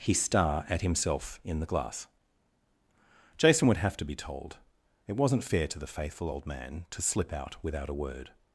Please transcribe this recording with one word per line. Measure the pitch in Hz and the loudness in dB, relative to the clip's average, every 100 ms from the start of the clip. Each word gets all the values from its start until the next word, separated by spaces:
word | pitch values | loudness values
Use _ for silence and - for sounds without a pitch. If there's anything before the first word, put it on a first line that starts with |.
He | - | 2
star | 95 - 107 82 73 - | 2 4 4 4 2 -2
at | 85 | 0
himself | 90 82 - 71 - - | 2 0 0 -2 -4 -12
in | 87 80 | -6 -4
the | |
glass. | 78 82 58 - - _ _ _ _ _ _ _ _ _ _ _ _ - | 0 -2 -2 -10 -14 _ _ _ _ _ _ _ _ _ _ _ _ 4
Jason | 160 156 131 | 6 8 6
would | 92 | 6
have | 95 - | 2 -2
to | |
be | 71 | -8
told. | 73 - 69 73 - _ _ _ _ - | -8 -8 -10 -12 -16 _ _ _ _ -6
It | 104 | 2
wasn't | 139 123 | 4 2
fair | - 92 76 | 2 0 0
to | 73 | -4
the | 73 | -8
faithful | - 76 - 85 | -6 -6 -4 -6
old | 71 71 | -4 -6
man | 69 64 76 87 | -8 -8 -10 -10
to | - | -4
slip | - 107 - | -2 0 -2
out | 76 67 - | -4 -6 -6
without | 80 73 69 | -4 -4 -6
a | |
word. | 71 71 65 65 _ _ | -4 -4 -6 -14 _ _